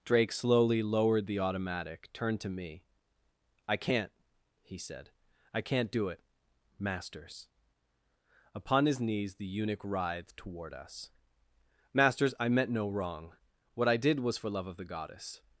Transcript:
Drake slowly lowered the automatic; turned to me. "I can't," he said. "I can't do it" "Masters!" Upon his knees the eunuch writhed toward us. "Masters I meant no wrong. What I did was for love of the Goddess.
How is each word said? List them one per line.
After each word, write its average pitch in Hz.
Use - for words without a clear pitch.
Drake 117
slowly 117
lowered 110
the 101
automatic; 92
turned 113
to 104
me. 90
"I 107
can't," 117
he 92
said. 69
"I 110
can't 123
do 104
it" 82
"Masters!" 90
Upon 135
his 143
knees 104
the 104
eunuch 104
writhed 90
toward 85
us. -
"Masters 135
I 120
meant 123
no 110
wrong. 87
What 120
I 120
did 139
was 120
for 110
love 95
of 90
the 95
Goddess. -